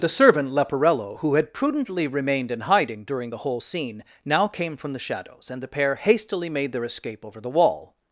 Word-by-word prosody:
The 165 - +2
servant 150 - +6
Leporello, 145 -3 +1
who 150 -2 0
had 155 0 +1
prudently 270 - -1
remained 135 -2 -1
in 120 -2 -5
hiding 120 - +2
during 125 -1 -6
the 115 -1 -10
whole 125 +2 -4
scene, 120 - -3 0.2
now 155 +8 +3
came 170 -6 -5
from 140 +1 -8
the 130 - -8
shadows, - - -6
and 125 0 -9
the 130 - -9
pair 140 0 0
hastily 210 -5 +1
made 140 -3 -3
their 120 -2 -4
escape 110 -2 -1
over 110 +1 -15
the 125 - -8
wall. - - +2
140 Hz, 205 wpm, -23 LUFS, 125-170 Hz, 0.2 s, servant